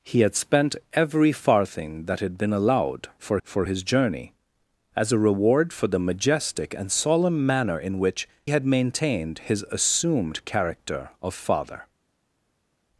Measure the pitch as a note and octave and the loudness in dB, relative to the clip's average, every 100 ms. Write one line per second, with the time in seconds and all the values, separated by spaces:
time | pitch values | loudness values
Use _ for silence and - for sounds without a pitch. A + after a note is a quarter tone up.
0 | - B2 G#2 - - C#3+ D3 - _ - | 2 4 4 2 2 2 2 -4 _ 0
1 | D#3+ D#3 D#3 - - G#2+ F#2+ - D#2 D#2+ | 2 4 2 2 4 4 2 -4 -10 -8
2 | E2 F#2 F#2+ F#2 G#2 G2+ G#2 C3 C#2+ B1 | -6 -4 -4 -2 -2 2 2 2 -2 -6
3 | - _ - G2+ - - F#2+ F#2+ F#2 B2+ | -14 _ -4 -4 -2 -4 -2 -4 0 0
4 | B2 C#2 B1 _ _ _ _ _ _ - | 0 -4 -12 _ _ _ _ _ _ -4
5 | A2 A2+ G#2+ G2 G#2+ C3+ E3 - G#2 F#2 | 0 4 4 4 4 4 0 -2 0 0
6 | F2+ F2+ C3 D3+ - - D2+ - G2+ - | 0 0 0 0 -2 -6 -8 -8 -4 -4
7 | D3 E3 F3+ D#3+ C3+ C3 A2+ D#2+ F2+ F#2+ | 0 2 2 2 2 0 0 -2 -4 0
8 | F#2+ - - _ - D3 C3+ C3 B2+ - | 0 0 -12 _ -2 0 2 2 2 -2
9 | D#3 G#2 D#2+ D#2 - G#2 G2 F#2+ - - | -2 -2 -4 -8 -4 -4 -2 -2 0 0
10 | E3+ D3 E2 D#2 - G#2+ F2 D#2+ - C#2+ | 0 0 -2 -6 -4 -2 -2 -4 -8 -8
11 | C2 _ F#2 - - E2 C2+ - - _ | -8 _ -8 -6 -2 -2 -2 -14 -18 _
12 | _ _ _ _ _ _ _ _ _ | _ _ _ _ _ _ _ _ _